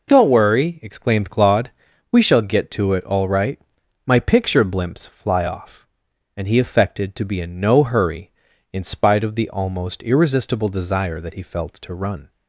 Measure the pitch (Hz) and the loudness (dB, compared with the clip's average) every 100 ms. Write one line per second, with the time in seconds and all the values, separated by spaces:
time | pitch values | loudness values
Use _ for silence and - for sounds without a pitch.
0 | - 277 185 120 104 117 165 170 107 - | 4 4 6 4 4 2 -2 -6 -18 -6
1 | - 110 101 - 101 104 127 _ _ _ | 0 0 -2 2 4 4 -2 _ _ _
2 | _ 240 220 123 101 104 - - 98 95 | _ 2 4 2 2 -2 -2 -2 0 -2
3 | - 98 95 95 107 - _ _ _ _ | -2 -2 0 0 -2 -6 _ _ _ _
4 | - 123 - 240 - 143 98 92 87 - | 0 0 4 2 2 0 2 -2 -6 -10
5 | - _ 104 90 85 - - - _ _ | -20 _ -2 -2 -2 -8 -14 -20 _ _
6 | _ _ _ - 98 117 123 - 98 - | _ _ _ -10 -2 0 2 0 0 -2
7 | 98 - 101 92 85 90 101 131 127 120 | -8 -6 -6 -6 -6 -4 2 2 2 0
8 | 87 78 - _ _ _ _ 95 87 - | -2 -4 -16 _ _ _ _ -8 -8 0
9 | 104 104 110 110 110 98 95 92 90 - | 2 2 0 -4 -4 -4 -6 -4 -8 -8
10 | - 135 165 131 - 113 104 95 90 95 | -2 2 2 0 -2 -4 -2 -4 -4 -4
11 | 95 82 82 - 87 87 82 _ - 87 | -4 -6 -10 -12 -10 -8 -8 _ -14 -8
12 | 95 92 67 _ | -8 -8 -14 _